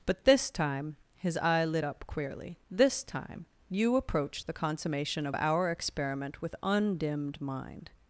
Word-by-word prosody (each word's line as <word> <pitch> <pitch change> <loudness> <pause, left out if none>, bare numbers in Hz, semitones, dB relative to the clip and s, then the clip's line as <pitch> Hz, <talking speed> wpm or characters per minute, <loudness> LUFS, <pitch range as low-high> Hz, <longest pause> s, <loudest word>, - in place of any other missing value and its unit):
But 185 +1 -1
this 270 0 +8
time" 150 -2 -2 0.2
His 175 -3 -2
eye 165 -1 +4
lit 160 -1 0
up 145 -1 -5
queerly 155 +3 -7
"this 265 +6 +5
time 195 -8 -9 0.2
you 225 +6 +3
approach 155 - -2
the 160 - -6
consummation 155 -2 -2
of 140 - -2
our 165 +4 +2
experiment 140 -3 -3
with 165 - -5
undimmed 160 -8 0
mind!" 135 -2 -8
160 Hz, 150 wpm, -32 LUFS, 145-185 Hz, 0.2 s, this